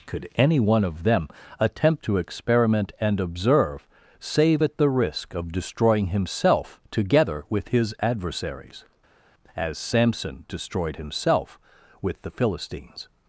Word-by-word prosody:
Could - - -8
any 140 +5 +5
one 110 -1 +4
of 85 -3 -5
them 110 -8 +2 0.3
attempt 155 -1 +2
to 100 -3 0
experiment 110 +3 +1
and 105 -2 0
observe 90 - +1 0.3
save 155 0 +2
at 150 -1 0
the 145 -2 +4
risk 130 -6 -2
of 85 -1 -6
destroying 105 +3 +1
himself 95 -1 0
together 110 - +2
with 105 -2 -2
his 115 -3 +1
adversaries, 105 -7 -4 0.7
as - - -4
Samson 115 -1 0
destroyed 80 -4 -5
himself 75 -2 -1 0.4
with - - -5
the - - -8
Philistines? - - -5
110 Hz, 125 wpm, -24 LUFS, 90-120 Hz, 0.7 s, any